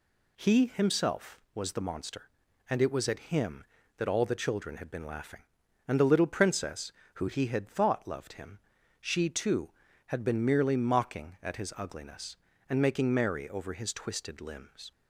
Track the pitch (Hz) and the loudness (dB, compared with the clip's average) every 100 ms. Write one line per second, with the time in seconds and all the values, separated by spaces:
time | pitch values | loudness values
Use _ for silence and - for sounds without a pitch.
0 | _ _ _ _ - 226 247 - 202 - | _ _ _ _ 4 6 4 2 0 2
1 | 139 - - - _ 110 95 - 92 80 | 0 -2 -10 -20 _ -6 -4 -4 -4 -6
2 | - - - _ _ _ - 127 131 135 | -8 -14 -18 _ _ _ -4 2 2 2
3 | 117 110 - 165 101 69 - _ _ _ | -2 -4 -2 0 0 -6 -18 _ _ _
4 | 110 104 120 123 - 107 - 76 80 85 | 0 2 2 0 -2 -2 -6 -10 -10 -10
5 | 78 76 - - _ _ _ _ - 135 | -8 -10 -10 -18 _ _ _ _ -2 4
6 | 139 156 170 - 196 - 76 78 - _ | 6 6 4 4 4 4 -6 -8 -14 _
7 | - - 92 139 127 120 98 - 208 - | -20 -6 -4 -2 0 -2 -4 0 2 2
8 | - 73 - - 76 101 _ _ _ _ | -6 -10 -10 -16 -16 -18 _ _ _ _
9 | - 175 170 - 214 127 76 _ _ _ | -4 0 0 0 0 0 -2 _ _ _
10 | - 127 117 113 120 143 135 135 120 123 | -8 -2 0 2 4 4 4 2 4 2
11 | 120 - 78 90 87 - 95 - 98 80 | 2 -8 -12 -8 -8 -6 -8 -6 -8 -8
12 | 71 71 - - _ _ _ 135 139 131 | -14 -14 -14 -16 _ _ _ 2 2 2
13 | 131 123 113 78 71 98 92 87 110 - | 2 2 2 -2 -6 -8 -6 -6 -6 -6
14 | - - - 73 78 71 69 - - _ | -8 -8 -10 -12 -12 -12 -16 -20 -20 _